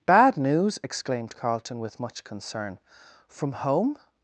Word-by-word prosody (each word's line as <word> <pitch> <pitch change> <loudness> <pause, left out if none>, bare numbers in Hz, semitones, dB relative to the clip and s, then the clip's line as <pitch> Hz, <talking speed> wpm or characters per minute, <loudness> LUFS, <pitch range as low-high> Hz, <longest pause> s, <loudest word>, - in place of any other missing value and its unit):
"Bad 240 +9 +9
news!" 155 +9 +2
exclaimed 125 -4 -4
Carlton, 115 0 -3
with 110 0 -9
much 120 -1 -8
concern. 105 -2 -9 0.5
"From 145 -2 -5
home?" 175 - +1
135 Hz, 130 wpm, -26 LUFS, 115-170 Hz, 0.5 s, Bad